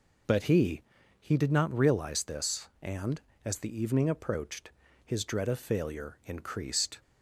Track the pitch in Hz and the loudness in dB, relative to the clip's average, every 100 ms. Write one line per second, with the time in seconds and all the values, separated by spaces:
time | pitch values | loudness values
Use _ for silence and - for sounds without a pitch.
0 | _ _ - 107 - 165 98 80 _ _ | _ _ 2 2 6 4 4 -2 _ _
1 | _ _ - 151 139 147 160 120 139 107 | _ _ 0 2 4 4 2 4 4 4
2 | 76 73 - 73 - - - _ - 95 | 0 -4 -4 -4 -4 -6 -10 _ -8 -4
3 | 104 151 _ _ 110 - 110 113 113 135 | -4 -6 _ _ -6 -6 -6 -4 2 2
4 | 147 156 - 90 73 - - _ _ _ | 2 0 -2 -4 -4 -12 -14 _ _ _
5 | _ 113 - 107 98 123 - 104 78 76 | _ -4 -2 -2 0 -4 -2 -2 -2 -6
6 | 73 - - 85 - - 69 - - - | -10 -14 -12 -10 -8 -8 -4 -2 -4 -6
7 | _ _ | _ _